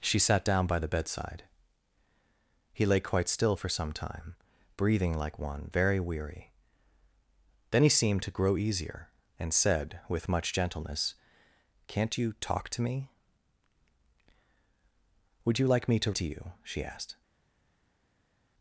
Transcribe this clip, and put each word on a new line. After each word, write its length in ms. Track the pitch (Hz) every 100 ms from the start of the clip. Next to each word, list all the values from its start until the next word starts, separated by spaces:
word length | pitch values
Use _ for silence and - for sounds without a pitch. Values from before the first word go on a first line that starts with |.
She 180 | - 104
sat 240 | - 101
down 240 | - 95 90
by 120 | 85
the 80 | 78
bedside. 560 | 85 80 - - - - _ _ _ _ _ _ _ _ _ _ _ _
He 120 | -
lay 140 | 107 98
quite 300 | - 95 87
still 260 | - 113
for 140 | 98 92
some 240 | - 80
time, 420 | - - 80 82 - _ _ _
breathing 400 | - 101 107 90 80
like 200 | 76 -
one 320 | 73 71 73
very 280 | 87 95 98
weary. 520 | 85 78 76 80 - _ _ _ _ _ _ _ _ _ _ _ _
Then 140 | 117
he 60 | 147
seemed 340 | - 110 98
to 80 | 98
grow 260 | - 95 95
easier, 520 | 107 95 78 - - _ _ _
and 140 | 82
said, 460 | - 104 80 73 90 -
with 180 | 85 -
much 260 | 87 -
gentleness: 600 | - 90 78 73 73 - - _ _ _ _ _ _ -
"Can't 300 | - 110 -
you 160 | 113
talk 360 | - - - -
to 120 | -
me?" 300 | 120 131 135 _ _ _ _ _ _ _ _ _ _ _ _ _ _ _ _ _ _ _ _ _ _ _
"Would 140 | - 113
you 80 |
like 240 | 131 123 -
me 100 | 113
to 120 | 110 95
to 80 |
you?" 280 | 82 73 90 -
she 180 | - -
asked. 340 | - - - - _ _ _ _ _ _ _ _ _ _ _ _ _ _